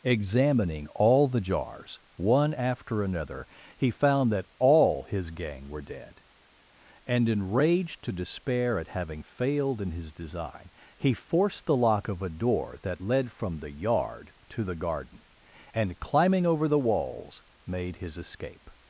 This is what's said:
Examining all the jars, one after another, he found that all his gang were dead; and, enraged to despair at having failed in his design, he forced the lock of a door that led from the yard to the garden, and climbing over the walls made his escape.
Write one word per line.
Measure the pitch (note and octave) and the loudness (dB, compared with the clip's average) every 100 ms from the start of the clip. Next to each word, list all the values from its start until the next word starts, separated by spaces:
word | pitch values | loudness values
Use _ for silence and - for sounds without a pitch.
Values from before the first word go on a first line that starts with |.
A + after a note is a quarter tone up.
Examining | B2+ A#2 G2 A#2 C#3+ C3 F2+ D#2 D2 | 2 0 2 2 4 4 2 -2 -8
all | - G#2+ C3 C#3 | 2 6 6 4
the | B2 | 0
jars, | F#2 E2 B1 G#1 - - _ | 0 -2 -2 -12 -16 -20 _
one | - F#2 C3 D3 | -4 2 4 2
after | D3 B2+ B2 - A2 | 0 -2 -4 -4 -2
another, | G2 F2+ D2+ C2+ - - - - | 0 -2 -4 -8 -12 -20 -20 -2
he | C3 | -2
found | - C#3+ C#3 B2 | 2 2 4 2
that | G2+ - _ | 0 -4 _
all | B2+ D#3+ A#2 C#2+ | 6 6 6 2
his | - G2 E2+ | -2 -4 -4
gang | E2 D#2+ C#2 C#2 | -6 -8 -8 -10
were | D2 | -10
dead; | C2+ C2+ A#1 - _ _ _ _ _ _ - - | -10 -12 -14 -20 _ _ _ _ _ _ -20 -16
and, | - B2 A2+ | -2 0 2
enraged | G#2+ F#2+ A2+ D#3 F3 F3 - | 2 0 2 4 2 -2 -8
to | - | -6
despair | F2+ F2+ - - B2 B2 G2 | -4 -6 -6 -2 0 0 -2
at | - F#2+ | -2 -6
having | E2 D#2 | -6 -8
failed | - - B2+ D3 C#3 A#2 | -12 -4 -2 0 -2 -2
in | F#2+ | -4
his | E2 D#2+ | -4 -8
design, | - E2 E2+ D#2 - - - - - | -10 -8 -6 -8 -10 -20 -20 -20 -2
he | C#3 | 0
forced | A#2 - E3 G3 - - | 0 0 0 0 -2 0
the | |
lock | C3+ A#2 G#2+ G#2 | 2 4 2 0
of | F2+ | -4
a | F#2 | -6
door | D#2+ A#2 F#2+ C2+ - | -2 0 0 -2 -6
that | G2 F2 | -6 -4
led | F#2+ C3 B2 | 0 0 -2
from | - G2 D#2+ | -6 -6 -4
the | D2 | -8
yard | D2 G2+ A2 A#1 A1+ - - _ | -6 0 0 0 -8 -16 -20 _
to | - | -6
the | F#2+ E2 | -4 -4
garden, | E2+ D#2 C2+ - _ _ - - - | -4 -4 -6 -18 _ _ -20 -20 -6
and | A2+ G#2 E2+ | -2 -2 -4
climbing | - C#3+ F3+ F#3+ | 0 2 4 4
over | F3 D#3+ D#3 | 2 2 2
the | D3 | 2
walls | B2 F#2+ C2+ A#1+ - - _ _ | 2 0 -2 -8 -12 -18 _ _
made | - F2+ F2+ E2+ | -6 -4 -4 -6
his | F2 D#2+ | -10 -10
escape. | E2 - E2+ F2 - - | -12 -12 -12 -14 -20 -20